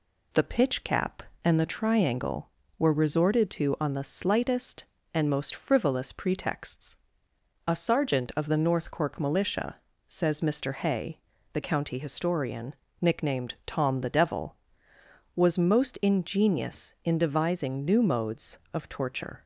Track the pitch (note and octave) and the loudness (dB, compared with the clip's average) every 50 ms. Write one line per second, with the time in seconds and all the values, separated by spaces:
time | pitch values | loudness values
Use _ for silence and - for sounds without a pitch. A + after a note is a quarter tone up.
0 | _ _ _ _ _ _ _ D#3 D#3 - - - B3 C4 - - _ - - - | _ _ _ _ _ _ _ 0 0 2 2 2 2 2 2 -6 _ -2 -2 -2
1 | - - - - - - - _ - F3 E3 D#3+ D#3+ D#3+ - - A3 A3 A3+ A3+ | -2 -4 -8 -12 -20 -20 -20 _ 2 2 4 4 2 0 -2 -4 0 2 4 4
2 | F#3 C3+ A#2+ B2+ C3 C#3 C3+ - - _ _ _ _ _ _ _ D#3+ D#3+ D3+ D3+ | 4 2 0 -2 -2 -4 -4 -4 -8 _ _ _ _ _ _ _ 2 2 4 4
3 | D#3 D3+ - E3 E3+ F#3+ G#3+ - G#3+ F3+ - - D3 C#3+ C#3 - D#3 D3 C#3 C#3 | 2 2 4 2 2 4 4 2 2 0 0 -2 0 0 0 0 0 -2 -2 -4
4 | C#3 - - - - F#3 G3+ A#3 B3 - B3 B3 - - - - - _ _ _ | -4 -6 -8 -4 0 2 2 2 2 0 -2 -2 -4 -8 -16 -18 -18 _ _ _
5 | _ _ - D#3 D3+ D3 C#3+ C#3 C#3+ - - - - - C#4 C4 - D3 C3 B2+ | _ _ -2 0 2 2 2 0 -2 -4 -10 -10 0 2 4 4 4 2 0 0
6 | C3 - - - - F3+ - - - - - - - - - _ - - - _ | -4 -6 -10 -4 -2 -2 -2 0 -2 -4 -4 -4 -12 -16 -14 _ -18 -18 -18 _
7 | _ _ _ _ _ _ _ _ _ _ _ _ _ - E3+ - - - A3+ C4+ | _ _ _ _ _ _ _ _ _ _ _ _ _ -2 -2 0 2 2 2 2
8 | C#4+ - D3 C3 B2 - - D3+ D3 D3+ D3+ D3+ D#3 E3+ E3+ E3+ - - - - | 2 2 0 0 0 -2 -4 -4 0 0 2 2 4 2 2 0 -2 -6 -4 -2
9 | D#3+ C#3 - - D3+ C#3 D3+ F#3+ G3+ - - - - - - _ _ _ _ _ | -2 -2 -2 -2 -2 0 0 0 0 -2 -4 -6 -6 -8 -10 _ _ _ _ _
10 | _ _ - - F3 D#3 D3+ - E3 D3+ D3 - - C3+ C3+ - - E3 C3 G#2+ | _ _ -6 -2 0 0 0 2 0 0 0 -2 -4 -6 -6 -2 -2 -2 -2 -2
11 | D#2 - D#3+ _ _ _ _ _ _ _ _ D#3 - - E3+ C#3+ C#3+ - - B2+ | -4 -8 -10 _ _ _ _ _ _ _ _ -6 -2 -2 -2 -2 -2 -4 -6 -6
12 | C#3+ C#3 - - - F3 F3 D#3+ C#3 A#2+ A2 A#2 A2+ C3 D3+ _ _ _ _ _ | -6 -6 -6 -4 -2 -2 0 0 -2 -4 -6 -8 -8 -10 -12 _ _ _ _ _
13 | F3 E3+ E3 - - D3 C3+ B2+ B2 A#2+ - _ _ - - - D3+ C3+ C3 C3 | 0 0 2 2 -2 -2 -2 -2 -4 -8 -10 _ _ -6 -2 0 2 2 2 0
14 | B2+ B2 - D3 E3+ - - E2+ D#2 - - _ _ _ _ _ _ _ _ - | -2 0 4 2 2 4 0 -6 -6 -8 -12 _ _ _ _ _ _ _ _ -20
15 | _ - - _ _ _ _ F3 F3+ F3 E3+ F3+ F3 F3 G3+ A#3+ C#4 - - - | _ -20 -20 _ _ _ _ 2 4 4 4 4 2 4 4 4 2 0 -4 0
16 | - G3+ G3 F#3+ E3+ - - F#3+ G#3+ G#3+ F3+ B2+ B2 A#2+ - - - - _ _ | 2 2 2 2 0 -2 0 2 2 4 2 0 -2 -6 -8 -10 -14 -14 _ _
17 | _ E3+ E3 D#3+ E3+ D3+ C#3 D#3 D#3+ E3+ F3+ - - C3 C3 C#3 C#3+ D3+ G3+ A#3+ | _ 0 2 2 2 2 2 0 0 0 -2 -2 -4 -4 -4 -4 0 2 4 4
18 | A#3+ F3+ C3 A#2 A2+ A2 A2+ - - - - - _ _ - E3 - - - - | 4 4 2 0 0 -2 -4 -4 -6 -6 -6 -8 _ _ -8 -8 -8 -8 -6 -4
19 | C3+ B2+ C3 - - - - - _ | -4 -4 -4 -6 -8 -8 -12 -14 _